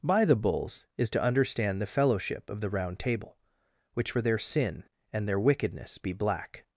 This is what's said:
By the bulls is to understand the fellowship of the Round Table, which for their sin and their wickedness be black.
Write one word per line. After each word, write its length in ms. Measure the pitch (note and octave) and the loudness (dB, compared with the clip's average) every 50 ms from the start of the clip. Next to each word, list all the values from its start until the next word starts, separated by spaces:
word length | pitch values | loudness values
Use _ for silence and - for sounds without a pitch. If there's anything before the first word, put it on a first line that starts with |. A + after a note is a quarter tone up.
| - | 0
By 220 | D3 F#3 A3 A3 | 2 4 4 6
the 100 | F3 C#3 | 6 4
bulls 500 | G#2+ A2 G2+ E2 D2+ - - - - _ _ _ | 4 4 0 0 0 -4 -6 -8 -14 _ _ _
is 140 | - A#2+ A2 | -2 -2 0
to 100 | - A#2+ | 0 0
understand 580 | - B2 B2 C3+ C3 - - - G#2+ G2+ F#2+ G2 | 2 4 4 2 2 2 0 0 0 0 0 -2
the 60 | G#2 | -4
fellowship 640 | - - C#3+ C#3 C#3 A2+ F#2+ - - - - - - | -2 0 2 4 4 4 2 0 -4 -6 -6 -6 -8
of 100 | G#2 G#2 | -6 -4
the 120 | G#2+ G2 | -4 -2
Round 260 | G2+ G2 F#2 F2+ F2+ | -2 -2 -2 -2 -4
Table, 400 | - - B2+ A#2+ G#2+ - - - _ _ _ _ _ _ _ _ _ _ _ _ | -4 -2 -2 -2 -2 -4 -12 -18 _ _ _ _ _ _ _ _ _ _ _ _
which 160 | B2 A#2+ | -4 -4
for 160 | - - B2 | 0 -2 0
their 160 | A2+ A#2 A2+ A2 | 2 2 2 2
sin 460 | - - - D#3 B2+ F#2+ - - - _ _ _ _ _ | 0 -2 0 0 0 0 -4 -8 -14 _ _ _ _ _
and 160 | - G#2+ G#2 G#2 | -4 -2 0 0
their 120 | G2 G2 | 0 4
wickedness 580 | G#2 C#3 C#3+ - - F#2+ - - - - - - | 4 4 4 2 0 -4 -4 -6 -12 -14 -14 -8
be 140 | - F#2 | -6 -6
black. 520 | F2+ G2+ G#2 G#2 F#2+ D#2+ - - - - _ _ _ | -4 -2 0 -2 -2 -2 -6 -14 -16 -20 _ _ _